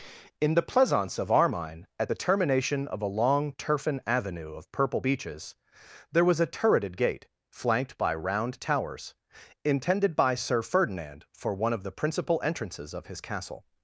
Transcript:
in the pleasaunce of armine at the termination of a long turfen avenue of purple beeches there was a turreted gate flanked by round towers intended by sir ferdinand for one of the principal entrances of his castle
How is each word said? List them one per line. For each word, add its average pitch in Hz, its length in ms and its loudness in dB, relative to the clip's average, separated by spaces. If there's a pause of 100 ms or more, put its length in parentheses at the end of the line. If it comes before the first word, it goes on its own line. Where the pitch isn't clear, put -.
(400)
in 151 140 2
the 170 80 4
pleasaunce 151 560 2
of 95 100 -2
armine 98 560 2 (140)
at - 100 0
the - 80 0
termination 139 720 2
of 104 160 -4
a 104 40 0
long 135 480 2
turfen 147 520 -2
avenue 90 480 -4
of 78 180 -14
purple 127 300 0
beeches 131 560 -4 (560)
there 170 140 4
was 170 160 4
a 170 40 4
turreted 113 520 2
gate 104 320 0 (200)
flanked 123 480 -2
by 90 160 2
round 101 460 -2
towers 98 560 -4 (480)
intended 175 500 2
by 131 220 4
sir 123 260 0
ferdinand 92 640 -2 (100)
for 107 200 -4
one 104 180 0
of 107 120 -2
the 98 100 -6
principal 160 500 -2
entrances 92 500 -6
of 85 120 -8
his 92 160 -10
castle - 420 -8 (200)